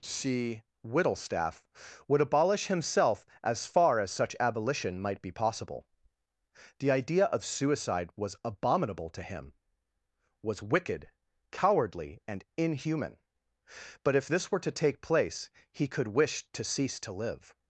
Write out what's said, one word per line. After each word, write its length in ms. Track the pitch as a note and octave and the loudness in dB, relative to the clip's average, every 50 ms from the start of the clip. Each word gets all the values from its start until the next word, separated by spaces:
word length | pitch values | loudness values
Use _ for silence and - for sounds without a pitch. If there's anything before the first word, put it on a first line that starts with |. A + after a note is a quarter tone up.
C, 600 | - - - - - C3+ B2+ B2 A#2+ A#2 A2+ A2 _ _ _ _ - | -10 -8 -8 -4 -2 -2 -2 0 -2 -4 -6 -8 _ _ _ _ -12
Whittlestaff, 800 | A2+ A#2+ D#3 F#3 C#3 G2 - - - G#2 F2 E2 D#2+ - - _ _ _ - - - - - _ | -2 -2 0 2 2 0 -2 -4 -4 -2 0 0 -2 -4 -8 _ _ _ -20 -20 -20 -20 -20 _
would 140 | - C#3 C#3+ | 2 4 4
abolish 460 | D3 C#3+ D3 D3 D#3+ F#3 G#3 G3 - | 4 4 4 4 4 4 2 0 0
himself 600 | - F#3+ F3 D3+ - - G3+ E3+ B2+ G#2 - _ _ - - | -2 -2 -2 -2 0 2 4 4 4 2 0 _ _ -20 -4
as 240 | - A#2 A#2+ - - | -2 -2 -2 -2 -6
far 320 | - - F3+ F3 D#3 B2 A2 | 0 4 6 6 6 6 4
as 120 | G2+ F#2+ | 0 -2
such 260 | - - B2 - - - | 0 -2 -2 -2 0 0
abolition 600 | B2 A#2+ A2 A2+ A2 B2 C#3+ - - G2 F2+ F#2 | 0 0 0 0 -2 -2 -2 -2 -4 -4 -4 -2
might 200 | G2 G2+ G2+ - | -4 -4 -4 -4
be 100 | - F#2 | -8 -10
possible. 560 | E2+ - A2 A2+ A2 - - - D2 A#1+ _ _ _ _ _ _ _ _ _ _ _ _ _ _ _ - - - _ _ | -4 0 -2 -2 -2 -2 -10 -10 -12 -14 _ _ _ _ _ _ _ _ _ _ _ _ _ _ _ -20 -20 -20 _ _
The 120 | C3+ C#3 | 2 2
idea 340 | C3 C3+ C3 - D#3+ F#3 G3 | 2 2 2 2 4 4 4
of 180 | - - A2+ - | 4 2 -2 -2
suicide 640 | - - - C#3+ C#3 D3 - - A#2 F#2+ F2 F2 E2+ _ | -6 -4 0 2 2 2 0 0 -2 -2 -2 -2 -4 _
was 200 | - G#2 G2 - _ - | -6 -6 -6 -6 _ -8
abominable 640 | A#2+ G#2+ _ - A#2+ C#3+ F#3+ E3+ A2 F#2 E2 E2 D#2+ | -8 -6 _ 0 2 2 2 2 -2 -4 -8 -8 -10
to 120 | - - | -10 -12
him 300 | E2 - G2 D#2 C2 C#2+ _ _ _ _ _ _ _ _ _ _ _ _ _ _ _ _ _ _ | -12 -10 -10 -10 -12 -14 _ _ _ _ _ _ _ _ _ _ _ _ _ _ _ _ _ _
was 220 | - A2 G#2 - | -6 -6 -4 -4
wicked, 460 | G#2 G#2 C3+ F3+ F3 - F#2 D2 - - _ _ _ _ _ _ _ _ | -2 0 0 0 0 -2 -6 -6 -8 -16 _ _ _ _ _ _ _ _
cowardly, 720 | - - - G3 G#3 E3 B2 F#2+ - F2 D#2 C#2+ - - _ | -2 2 4 6 6 4 4 0 -2 -8 -10 -10 -12 -14 _
and 180 | - G#2 F#2+ - _ _ | -10 -10 -10 -10 _ _
inhuman. 600 | - E3 E3 D#3 C3 - D#3 D#3 D#3 G#2+ C#2 G#1+ _ _ _ _ _ _ _ _ _ _ - - - - - - _ | 0 0 0 0 -2 -2 -4 -2 -2 -4 -6 -8 _ _ _ _ _ _ _ _ _ _ -20 -20 -18 -18 -18 -20 _
But 120 | _ C#3+ C3+ | _ 4 4
if 160 | C#3 C3 - | 4 2 2
this 240 | D3+ F3+ - - | 0 0 0 0
were 80 | G#3 F3+ | -2 -2
to 100 | - E3 | -2 -4
take 300 | - - D#3+ D3 C3+ _ | -2 2 2 2 2 _
place 500 | - - E3 D#3 A2 E2+ - - - - _ - _ _ | -2 2 2 2 2 0 -4 -10 -14 -14 _ -20 _ _
he 160 | _ - D3 C3+ | _ -4 -4 -2
could 200 | - D3+ B2+ G#2+ | 0 -2 -2 0
wish 420 | G2+ C3 D#3 - - - - _ | 4 2 2 2 0 -8 -10 _
to 100 | - - | -10 -8
cease 380 | A2 - - - C#3 B2+ - - | -6 -4 -2 -2 -2 -2 -4 -8
to 120 | - - | -10 -10
live. 420 | F#2+ F#2+ A2+ A2 D#2+ C2 - - - _ _ | -8 -6 -4 -6 -6 -8 -12 -20 -20 _ _